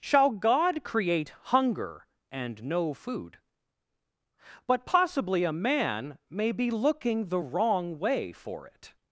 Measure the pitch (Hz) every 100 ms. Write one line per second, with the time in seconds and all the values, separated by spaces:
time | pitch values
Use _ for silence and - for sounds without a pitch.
0 | - 285 277 208 220 262 359 320 - 226
1 | 175 170 151 - - 262 262 156 90 76
2 | _ _ _ 135 123 107 123 175 165 143
3 | - 233 85 - _ _ _ _ _ _
4 | _ _ _ _ - - - 254 - 359
5 | 359 294 185 185 175 156 226 294 160 107
6 | 139 - _ 190 220 190 240 226 269 311
7 | 240 226 190 180 143 156 226 202 175 156
8 | 196 262 95 - - 85 69 _ - _
9 | _